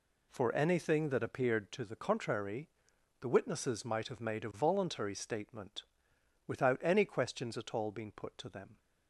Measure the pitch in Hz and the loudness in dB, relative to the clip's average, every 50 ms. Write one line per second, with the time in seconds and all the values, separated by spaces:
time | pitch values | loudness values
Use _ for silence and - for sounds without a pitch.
0 | _ _ _ _ _ _ - - 131 110 - - 143 170 180 170 - - 160 151 | _ _ _ _ _ _ 0 2 2 2 4 4 4 4 4 2 2 2 2 2
1 | 160 147 131 113 117 113 - - 127 120 113 110 101 - - - 120 98 113 _ | 2 2 0 0 -2 -2 -2 0 2 4 4 2 0 -4 -8 -8 -8 -8 -8 _
2 | - - 214 220 - 160 127 104 101 98 104 127 156 _ _ _ _ _ _ _ | 0 0 0 0 2 0 0 0 0 -2 -4 -6 -8 _ _ _ _ _ _ _
3 | _ _ _ _ - 120 135 220 - 254 170 - - 143 117 101 - 120 110 110 | _ _ _ _ -2 4 4 4 4 4 -4 -2 -2 -2 -2 -2 -2 -2 -2 -2
4 | 110 - 131 - 113 110 107 110 113 110 98 101 147 156 190 202 190 160 - - | -2 -6 -8 -6 -4 -4 -2 -2 -4 -6 -2 2 2 4 4 2 0 -2 -2 -4
5 | 110 101 98 - - - - 107 104 _ - 110 98 - _ - - _ _ _ | -4 -4 -4 -6 -6 -6 -6 -6 -6 _ -12 -12 -12 -10 _ -14 -16 _ _ _
6 | _ _ _ _ _ _ _ _ _ - 127 - 156 127 131 - - 165 185 214 | _ _ _ _ _ _ _ _ _ -8 -2 2 4 4 4 4 2 4 4 4
7 | 196 - - - 127 - - - 135 117 107 123 110 - - 117 107 107 101 120 | 4 2 2 0 0 0 -2 -6 -6 -6 -6 -6 -6 -4 -2 -2 -2 -2 -4 -6
8 | 110 104 - - - - _ - - 101 - 98 98 101 104 _ _ _ _ _ | -8 -8 -8 -10 -12 -12 _ -12 -14 -12 -12 -12 -14 -14 -20 _ _ _ _ _
9 | _ | _